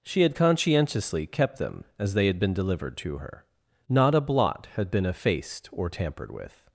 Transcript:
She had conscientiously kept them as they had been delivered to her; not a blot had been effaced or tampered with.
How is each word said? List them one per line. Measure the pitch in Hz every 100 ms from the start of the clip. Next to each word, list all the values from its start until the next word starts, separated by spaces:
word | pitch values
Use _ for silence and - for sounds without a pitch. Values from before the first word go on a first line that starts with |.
She | - 196
had | 165
conscientiously | - 170 165 - 151 147 110 - 82 76
kept | - 139 -
them | 67 62 - -
as | 104
they | 101 101
had | 90
been | 98
delivered | 92 95 87 67 62
to | 87 71
her; | 69 - _ _ _ _ -
not | 131 131
a | 151
blot | 143 135 92 - -
had | - 95
been | 104
effaced | 92 90 - 82 - - -
or | - 90
tampered | - 82 - 53
with. | 50 50 _ _